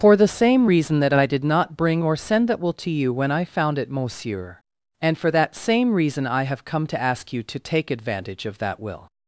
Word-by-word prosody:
For 210 -1 +9
the 210 0 +6
same 245 +4 +4
reason 160 -7 +3
that 140 0 +2
I 140 0 +5
did 140 0 -2
not 155 +2 +1
bring 165 +1 +1
or 160 0 +2
send 220 +9 +1
that 230 - -1
will 175 -1 -1
to - - -8
you 140 -6 -1
w'hen 140 +3 -1
I 165 +4 0
found 155 -4 -1
it, 130 - -5
Monsieur. 105 -8 -7 0.4
And 160 0 +1
for 165 - 0
that 160 -1 +2
same 235 +1 +2
reason 150 - 0
I 130 +1 -1
have 135 -3 -6
come 155 -1 -3
to 145 - -5
ask 125 +1 -3
you 120 -2 -4
to 120 +5 -9
take 160 +2 -3
advantage 100 -7 -6
of 105 -2 -9
that - - -5
will." 100 -7 -12
150 Hz, 240 wpm, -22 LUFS, 130-170 Hz, 0.4 s, For